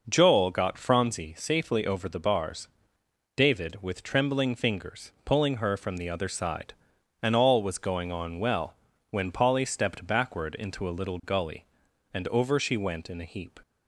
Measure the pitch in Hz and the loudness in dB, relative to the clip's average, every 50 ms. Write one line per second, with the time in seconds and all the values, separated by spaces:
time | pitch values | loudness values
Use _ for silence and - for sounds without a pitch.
0 | _ 110 - - 175 185 147 104 92 92 87 - 92 95 - - - - 127 123 | _ 0 4 6 8 8 8 6 4 4 2 0 0 0 -2 -6 2 4 4 6
1 | 120 117 113 - 80 78 80 - - - 151 165 160 - 123 110 107 - 98 92 | 6 2 -2 -6 -10 -10 -12 -12 -4 -2 -2 -2 0 0 -2 0 0 0 -2 -2
2 | 101 90 - 87 80 104 104 87 80 78 - - - _ _ _ _ _ _ _ | -4 -6 -6 -2 0 2 2 2 0 -4 -8 -12 -14 _ _ _ _ _ _ _
3 | _ _ _ _ _ _ _ - 135 147 131 104 85 82 - 104 95 92 90 - | _ _ _ _ _ _ _ 4 4 4 4 2 -4 -8 -8 -6 -6 -6 -6 -6
4 | - - - 135 139 143 139 135 135 127 120 - - 117 104 90 - - - - | -8 0 2 2 2 2 0 0 0 0 0 0 0 0 0 -2 -6 -12 -14 -14
5 | - - _ _ _ - 139 147 151 143 135 110 113 101 101 98 - 107 92 90 | -18 -20 _ _ _ 0 2 2 2 2 0 0 0 -2 -2 -2 -4 -6 -6 -4
6 | 87 87 85 85 98 92 - - 92 85 78 - 82 - - _ _ _ _ _ | -4 -4 -4 -4 -4 -4 -4 -4 -4 -4 -4 -6 -8 -12 -18 _ _ _ _ _
7 | _ _ _ _ - 113 113 117 127 131 127 117 101 98 90 - - 98 92 87 | _ _ _ _ 0 2 4 6 6 6 4 4 2 -2 -4 -4 -4 -2 -2 -2
8 | 87 87 87 85 85 82 82 85 104 123 117 87 78 71 _ _ _ _ _ _ | -2 -4 -4 -4 -6 -6 -6 -4 -2 -2 0 -2 -4 -6 _ _ _ _ _ _
9 | _ _ - 101 95 92 - - 123 127 131 131 131 - - - 110 95 - - | _ _ -4 -2 -2 -2 0 2 2 4 4 2 0 -2 -2 -2 -2 -2 -2 -8
10 | 90 85 107 117 131 - - 87 80 78 - - - 98 - - 98 90 87 87 | -6 0 0 0 0 0 -4 -6 -6 -6 -6 -8 -10 -10 -6 -6 -6 -4 -4 -4
11 | 95 95 92 87 - - 98 95 87 78 - - _ _ _ _ _ _ _ _ | -4 -6 -6 -8 -4 -2 -2 0 0 -2 -8 -14 _ _ _ _ _ _ _ _
12 | _ _ - 95 90 - - 120 127 127 143 139 - - 131 107 98 95 85 80 | _ _ -8 -6 -4 0 0 0 2 2 0 0 0 0 -2 0 0 -2 -4 -4
13 | - - 90 85 82 - - 101 87 - _ - _ _ _ _ _ | -8 -10 -10 -10 -10 -10 -10 -10 -12 -10 _ -20 _ _ _ _ _